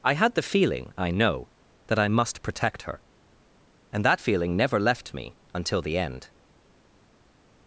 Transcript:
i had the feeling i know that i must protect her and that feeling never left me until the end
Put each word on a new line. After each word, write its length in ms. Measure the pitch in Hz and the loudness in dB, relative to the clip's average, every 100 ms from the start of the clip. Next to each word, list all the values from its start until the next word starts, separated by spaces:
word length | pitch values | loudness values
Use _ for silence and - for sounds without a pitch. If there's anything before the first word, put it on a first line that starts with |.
i 100 | 127 | 0
had 200 | 147 233 | 2 2
the 80 | 196 | 2
feeling 520 | - 202 160 65 64 - | 0 2 4 0 -6 -4
i 160 | 90 | 0
know 380 | 90 110 67 60 _ _ _ - | 2 2 0 -8 _ _ _ -2
that 120 | 107 | 0
i 80 | 104 | 2
must 340 | 113 120 - | 2 0 -4
protect 420 | - - 113 - | -8 -2 -4 -4
her 180 | - - _ _ _ _ _ _ _ _ _ | -12 -12 _ _ _ _ _ _ _ _ _
and 140 | 104 113 | -2 0
that 160 | 180 | 0
feeling 360 | - 95 87 | 2 0 2
never 240 | 90 135 110 | 2 2 2
left 360 | 107 127 - | 2 0 -6
me 220 | 67 57 - _ | -12 -12 -16 _
until 260 | 90 85 95 | -8 -2 -2
the 160 | 78 85 | 0 -2
end 320 | 82 64 - _ _ _ _ _ _ _ _ _ _ _ _ _ | -2 -6 -14 _ _ _ _ _ _ _ _ _ _ _ _ _